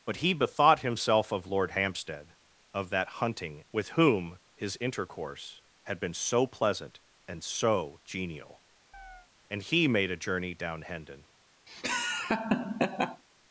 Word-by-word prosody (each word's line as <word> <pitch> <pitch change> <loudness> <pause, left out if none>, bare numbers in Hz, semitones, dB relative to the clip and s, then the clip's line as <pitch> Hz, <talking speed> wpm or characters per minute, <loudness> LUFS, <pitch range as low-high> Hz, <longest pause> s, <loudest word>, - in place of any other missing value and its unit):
But - - -4
he 170 +6 +4
bethought 155 -1 +6
himself 115 -3 +2
of 95 - -2
Lord 95 -1 0
Hampstead, 95 -6 -2 0.4
of 100 -2 -4
that 95 0 0
hunting 80 -10 -5
with 105 -3 -2
whom 95 - +4 0.2
his 100 -2 -5
intercourse 125 +1 -6 0.2
had - - -6
been - - -4
so 120 +2 +3
pleasant - - -2 0.3
and - - -10
so - - 0
genial, 90 -5 -8 0.9
and 100 -1 -5
he 160 - +4
made 100 -6 +3
a 90 - -2
journey 90 +2 -3
down 80 -1 -6
Hendon. 75 -4 -12
95 Hz, 125 wpm, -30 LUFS, 90-120 Hz, 0.9 s, bethought